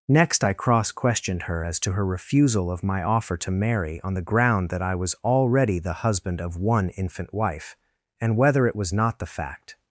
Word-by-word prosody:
Next 160 +5 +5
I 100 - +3
cross 115 +1 +2
questioned 105 -8 -1
her 85 -1 -4
as 85 0 -3
to 100 - 0
her 100 +1 -1
refusal 100 +1 +2
of 90 0 -7
my 95 -1 -2
offer 110 -4 0
to 95 - -5
marry 95 -5 -1
on 95 0 -5
the 95 - -3
ground 110 -2 +2
that 90 0 -4
I 90 0 -1
was 90 -1 -2
already 125 -5 +3
the 85 - -7
husband 95 -5 -1
of 85 0 -7
one 100 0 +1
infant 95 -1 -8
wife, 100 -8 -4 0.4
and 115 -1 0
whether 135 -1 +5
it 115 - -4
was 100 -3 -3
not 110 +2 0
the - - -7
fact. 445 -1 -10
100 Hz, 205 wpm, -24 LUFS, 90-115 Hz, 0.4 s, Next